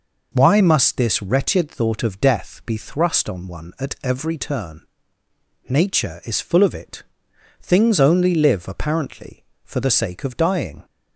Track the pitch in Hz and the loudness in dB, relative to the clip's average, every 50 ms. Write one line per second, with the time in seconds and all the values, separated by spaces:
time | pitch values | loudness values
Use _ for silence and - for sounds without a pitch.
0 | _ _ _ _ _ _ _ 127 131 165 196 214 202 170 160 143 - - - - | _ _ _ _ _ _ _ 4 4 4 6 6 4 4 4 4 2 -2 0 0
1 | 123 113 - - 101 92 110 135 - - - 190 160 147 - - 117 113 110 - | -2 0 0 -4 -2 0 0 0 0 0 -2 -2 -2 -2 -4 -2 -2 -2 0 0
2 | - 110 95 - - 135 120 98 - - - - - - 110 107 - - - 147 | -2 -4 -2 2 4 4 4 2 -4 -12 -18 -14 -8 -6 -6 -6 -8 -10 -2 -2
3 | 165 170 - - - - 92 90 90 92 87 80 80 85 - - 131 139 - _ | -2 0 0 -4 -4 -4 -8 -8 -8 -10 -10 -10 -12 -14 -8 -8 -8 -8 -6 _
4 | - 123 127 131 156 160 165 147 - - 147 120 95 80 78 76 _ _ _ _ | -4 -4 -4 -2 -4 -6 -6 -6 -6 -6 -4 -6 -4 -8 -12 -16 _ _ _ _
5 | _ _ _ _ _ _ _ _ _ _ _ _ _ - 127 139 185 196 - - | _ _ _ _ _ _ _ _ _ _ _ _ _ 0 2 2 2 2 0 -4
6 | - 87 80 87 - - 104 - - _ - 180 202 170 98 80 80 _ - - | -4 -4 -8 -10 -8 -6 -6 -6 -2 _ 4 4 4 4 0 -6 -12 _ -18 -20
7 | - _ _ _ _ _ _ _ _ _ _ _ - - 180 196 226 233 214 - | -20 _ _ _ _ _ _ _ _ _ _ _ -2 2 2 4 4 4 4 4
8 | 135 143 170 180 180 185 175 160 147 147 110 87 - - 92 - - 147 156 165 | 4 4 4 4 2 2 2 4 4 2 2 0 -4 -10 -4 -2 -2 0 0 -2
9 | 147 - - - - - - _ _ _ _ _ _ - - 131 110 - - - | -4 -6 -10 -16 -16 -18 -18 _ _ _ _ _ _ -6 -6 -2 0 0 0 0
10 | 113 90 90 - - 135 123 - 165 175 196 170 113 78 73 - - _ _ _ | -2 -4 -4 -6 -8 -8 -2 0 0 0 2 -2 -4 -6 -10 -14 -18 _ _ _
11 | _ _ _ | _ _ _